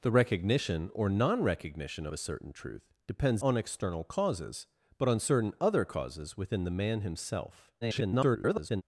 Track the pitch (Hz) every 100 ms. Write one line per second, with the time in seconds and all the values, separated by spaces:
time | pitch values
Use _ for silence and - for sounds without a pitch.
0 | 127 120 120 92 95 139 - 82 90 -
1 | 101 98 131 247 135 82 - 76 69 -
2 | 76 76 - 76 - - 62 53 _ _
3 | - - 139 113 135 120 - - 95 82
4 | 82 - 196 90 - - - _ _ _
5 | 127 113 - 131 107 - 196 196 92 -
6 | 64 78 76 - 95 104 90 90 104 113
7 | 95 82 - 98 - - - _ 117 117
8 | 107 123 139 117 - 208 - 104